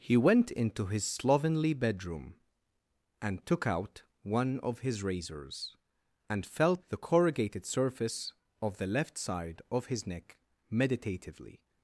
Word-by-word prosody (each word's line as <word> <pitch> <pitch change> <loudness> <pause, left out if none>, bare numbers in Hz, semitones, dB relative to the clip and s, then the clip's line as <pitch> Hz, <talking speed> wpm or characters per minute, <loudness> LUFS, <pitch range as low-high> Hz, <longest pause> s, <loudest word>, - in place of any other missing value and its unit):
He 120 - +5
went 220 - +8
into 110 -3 -1
his 105 0 0
slovenly 155 +7 +3
bedroom, 90 - -3 0.8
and 100 -4 -4
took 170 -1 +1
out 90 +4 -2 0.2
one 125 +6 +1
of 125 0 -3
his 120 -5 -2
razors, 85 -7 -6 0.5
and 105 -3 -2
felt 180 - +2
the - - -4
corrugated 135 - +3
surface 130 -3 -1 0.3
of 105 -1 -3
the 95 - -2
left 140 +11 -1
side 85 -2 -5
of 125 +1 -1
his 125 -7 -3
neck 85 -3 -10 0.3
meditatively. 115 -5 -2
115 Hz, 130 wpm, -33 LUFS, 95-135 Hz, 0.8 s, went